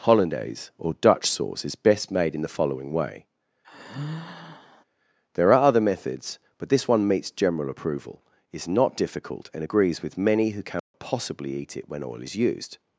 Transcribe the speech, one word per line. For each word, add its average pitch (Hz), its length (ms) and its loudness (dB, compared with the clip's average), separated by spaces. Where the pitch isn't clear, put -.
Hollandaise 73 760 2
or 80 160 -4
Dutch - 320 6
sauce - 360 -4
is 73 120 -6
best - 340 4
made 87 240 0
in 76 80 -4
the 80 140 -6
following 69 360 -2
way. 69 360 -4
There 90 200 6
are 131 80 6
other 127 180 6
methods, 85 600 -2
but - 120 -12
this 135 180 2
one 107 200 4
meets 95 220 0
general 82 400 -2
approval, 69 540 -8
is 80 160 -10
not 110 300 2
difficult, - 560 -6
and 78 100 -6
agrees 90 400 2
with 78 160 -8
many 107 340 2
who 101 120 -8
cannot - 380 -10
possibly 69 540 -6
eat 71 220 -10
it - 120 -12
when 73 160 -8
oil 60 180 -12
is 67 140 -10
used. 104 420 -2